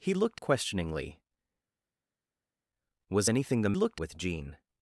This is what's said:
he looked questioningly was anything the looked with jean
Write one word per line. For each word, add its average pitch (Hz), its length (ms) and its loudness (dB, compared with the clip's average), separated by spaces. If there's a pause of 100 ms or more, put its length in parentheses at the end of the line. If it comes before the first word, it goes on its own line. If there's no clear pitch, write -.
he 190 140 2
looked 214 260 0
questioningly 80 880 -2 (1900)
was 101 200 2
anything 120 360 2
the 101 140 2
looked 214 260 0
with 80 200 -8
jean 78 420 -6 (220)